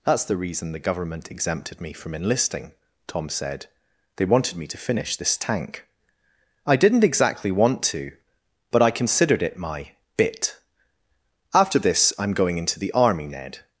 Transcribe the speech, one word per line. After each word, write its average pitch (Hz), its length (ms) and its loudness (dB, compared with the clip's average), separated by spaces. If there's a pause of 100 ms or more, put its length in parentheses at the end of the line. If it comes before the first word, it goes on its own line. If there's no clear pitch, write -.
"That's 151 220 0
the 101 120 -2
reason 87 340 -6
the 80 80 -8
government 85 520 -4
exempted 82 480 -6
me 78 140 -10
from - 200 -10
enlisting," 85 600 -4 (340)
Tom 78 220 -6
said. 69 380 -8 (500)
"They 95 80 2
wanted 107 320 2
me 78 100 -10
to - 100 -12
finish - 380 -4
this - 220 -2
tank. - 500 -6 (800)
I 143 100 6
didn't 214 280 6
exactly 127 480 0
want 113 320 2
to, 69 280 -6 (580)
but 117 120 4
I 117 100 6
considered 123 500 2
it 87 160 -4
my 78 340 -10 (260)
'bit.' - 420 -2 (920)
After - 260 6
this - 400 2
I'm 101 140 -2
going 90 240 2
into 85 220 -4
the 95 120 -4
army, 101 360 2
Ned." 67 340 -12 (200)